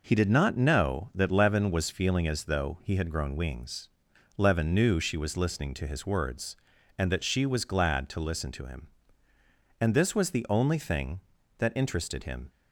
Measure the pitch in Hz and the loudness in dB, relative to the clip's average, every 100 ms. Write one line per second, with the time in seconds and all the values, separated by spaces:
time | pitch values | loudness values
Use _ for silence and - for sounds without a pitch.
0 | - 107 110 123 208 - 131 147 71 65 | 2 4 6 6 4 2 4 4 2 -2
1 | 101 98 92 95 104 104 104 82 78 - | -8 -2 2 4 4 4 2 0 -4 -2
2 | 92 90 80 76 - 73 69 78 - 95 | 0 2 0 -2 -2 -2 -2 -6 -4 -2
3 | 85 78 71 73 85 62 60 - - _ | -2 -2 -4 -2 -4 -6 -10 -14 -14 _
4 | _ _ _ - 101 85 80 92 117 82 | _ _ _ 2 4 4 2 4 4 2
5 | - 82 76 87 87 - 71 65 76 69 | -2 -4 -6 -2 -2 -2 -8 -6 -8 -8
6 | - 98 65 67 - - _ _ _ - | -4 -4 -4 -6 -14 -16 _ _ _ -4
7 | 95 90 - 135 135 127 - 95 85 69 | 0 0 -2 -2 0 -2 0 2 2 0
8 | 67 - 80 82 67 - 65 65 73 _ | -4 -6 -4 -4 -8 -10 -12 -12 -16 _
9 | _ _ _ _ _ _ _ _ 113 113 | _ _ _ _ _ _ _ _ 2 4
10 | 185 214 180 120 - 104 135 160 - 78 | 2 0 0 -2 0 2 2 -2 -2 -4
11 | 67 90 _ _ _ _ 113 131 131 87 | -2 -8 _ _ _ _ -2 0 -2 -2
12 | - 69 - 64 64 _ _ | -4 -8 -8 -10 -12 _ _